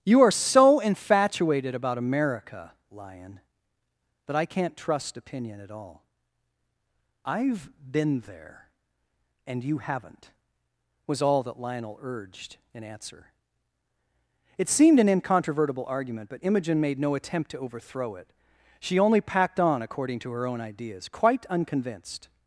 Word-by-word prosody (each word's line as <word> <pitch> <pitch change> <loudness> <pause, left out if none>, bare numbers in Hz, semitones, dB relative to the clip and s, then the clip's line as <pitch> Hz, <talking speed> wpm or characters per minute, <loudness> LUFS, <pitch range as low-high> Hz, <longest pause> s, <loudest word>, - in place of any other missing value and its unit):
You 235 +7 +7
are 245 -5 +9
so 270 +7 +7
infatuated 185 - +1
about 125 -1 -4
America, 130 -1 -3 0.2
Lion, 95 -1 -19 0.9
that 145 - -5
I 155 +2 +1
can't 175 -1 -4
trust 150 -6 -4
opinion 115 -4 -12
at 100 +1 -19
all." 105 -2 -17 1.2
"I've 235 0 -3 0.2
been 150 -4 -1
there, 100 -2 -21 0.8
and 125 -2 -7
you 150 +4 -3
haven't," 110 - -10 0.7
was 150 -1 -4
all 140 -1 +3
that 125 0 -12
Lionel 120 -4 -9
urged 115 -8 -12 0.2
in 115 - -16
answer. 110 0 -15 1.2
It 185 - -2
seemed 300 -2 +8
an 205 -3 +5
incontrovertible 155 -8 0
argument, 125 -5 -7
but - - -13
Imogen 180 -5 +1
made 140 -2 -2
no 145 -1 0
attempt 155 +2 -6
to - - -11
overthrow 120 -2 -9
it. 90 - -19 0.5
She 185 +1 -1
only 210 +1 +5
packed 185 -2 0
on 160 -8 +2
according 130 +1 -7
to 125 - -10
her 120 +1 -5
own 125 -1 -6
ideas, 110 -3 -12
quite 230 +3 +2
unconvinced. 140 - -6
135 Hz, 135 wpm, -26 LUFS, 120-180 Hz, 1.2 s, are